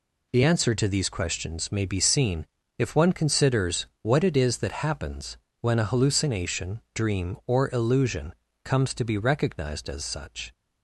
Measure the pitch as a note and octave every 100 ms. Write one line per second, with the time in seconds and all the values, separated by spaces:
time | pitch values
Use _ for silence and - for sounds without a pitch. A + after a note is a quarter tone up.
0 | _ _ _ B2 C#3 E3+ - A2 G#2 G2
1 | F2+ - E2+ - E2 E2 - G2+ F#2+ F#2+
2 | - D3 A#2+ E2 - _ _ - A#2+ D3+
3 | F3 - D3+ - C#3 A#2+ F2+ D#2+ - _
4 | G#2+ C#3 F#3+ C#3 B2 - G2 - D3+ D3+
5 | D2+ C#2+ - - _ _ A#2 A#2 G#2+ B2+
6 | C#3 - D3+ G#2 F2 - F#2 A2 _ -
7 | A2 G2 F2 G#2+ - B2 C3+ B2 A#2 C3
8 | B2+ F2+ D#2 - _ _ - C3+ C3 -
9 | A2+ G#2 A#2 D3 D3+ - D2+ D2+ - C2+
10 | - D2 - - - _ _ _